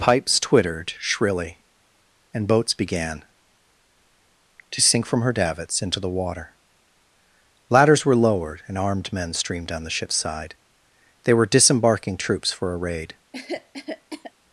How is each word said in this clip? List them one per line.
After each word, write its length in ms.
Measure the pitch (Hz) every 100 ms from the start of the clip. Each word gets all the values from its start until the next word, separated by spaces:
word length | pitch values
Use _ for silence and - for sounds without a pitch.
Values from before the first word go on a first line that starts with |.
Pipes 380 | - 127 - -
twittered 540 | - 131 90 80 82 -
shrilly, 640 | - - 104 92 85 - _ _ _ _ _ _ _
and 160 | 117 101
boats 280 | 113 113
began 500 | - 98 90 80 78 - _ _ _ _ _ _ _ _ _ _ _ _ - _
to 120 | -
sink 260 | - 120 110
from 160 | 123
her 100 | 123
davits 480 | 113 85 80 80 -
into 180 | 95 98
the 180 | 92 92
water. 380 | 90 85 80 _ _ _ _ _ _ _ _ _ _ _ _
Ladders 340 | 123 147 147
were 100 | 143
lowered, 460 | 120 117 101 80 78 -
and 100 | 95
armed 340 | 98 98 87
men 220 | 95 85
streamed 360 | 80 - 87 85
down 160 | 82
the 120 | 80 -
ship's 180 | -
side. 420 | - 85 78 78 - _ _ _ _ _ _
They 100 | -
were 120 | 117
disembarking 720 | 110 135 - 131 117 107 - 92
troops 340 | - 95 -
for 220 | - 92
a 40 | 87
raid. 380 | 87 82 82 - _ 254 - 349 _ 277 - - _ 302 - _ _